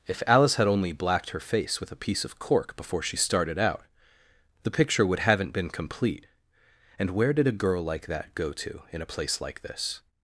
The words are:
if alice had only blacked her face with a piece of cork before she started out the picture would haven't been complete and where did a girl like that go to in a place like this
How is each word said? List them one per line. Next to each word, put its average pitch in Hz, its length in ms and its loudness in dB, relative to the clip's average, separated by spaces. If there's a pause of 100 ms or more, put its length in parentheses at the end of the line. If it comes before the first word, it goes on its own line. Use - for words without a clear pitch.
if - 200 -4
alice 131 280 8
had 107 120 4
only 101 240 2
blacked 90 380 0
her 82 100 -8
face - 400 -2
with - 120 -8
a - 40 -10
piece - 300 -4
of - 140 -14
cork - 360 0
before - 260 -6
she - 160 -6
started 82 420 0
out 101 240 0 (800)
the - 80 -2
picture - 340 4
would 92 140 2
haven't 98 340 2
been 87 160 -4
complete - 580 -4 (720)
and 92 120 -2
where 113 220 2
did 147 140 4
a 131 40 2
girl 95 320 0
like 80 240 -4
that - 280 -6
go 80 180 -2
to - 280 -10 (100)
in 82 100 -8
a 80 60 -8
place - 340 -4
like 69 220 -10
this - 400 -8 (220)